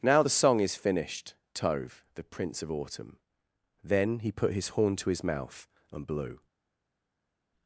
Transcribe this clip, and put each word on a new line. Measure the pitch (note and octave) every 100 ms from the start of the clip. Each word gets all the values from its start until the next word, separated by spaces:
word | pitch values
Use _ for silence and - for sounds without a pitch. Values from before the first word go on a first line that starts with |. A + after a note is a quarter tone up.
"Now | A#2+ D3
the | C#3+
song | - C#3+ A#2
is | G2 -
finished!" | G2+ F2+ D2 - - _ _
tove | - F2 C#2+ B1+ - _
the | -
Prince | D#2+ - F2+ -
of | D#2
Autumn. | D2+ C#2 - A1+ - _ _ _ _ _ _
Then | D#2 G2 G2+ A#2
he | A2
put | - A#2
his | G2 -
horn | - G#2+
to | F#2+ -
his | F2
mouth | F2+ D2 B1+ - - _ _
and | D2+
blew. | C#2+ D2+ B1+ C2 _ _ _ _ _ _ _ _ _ _ _ _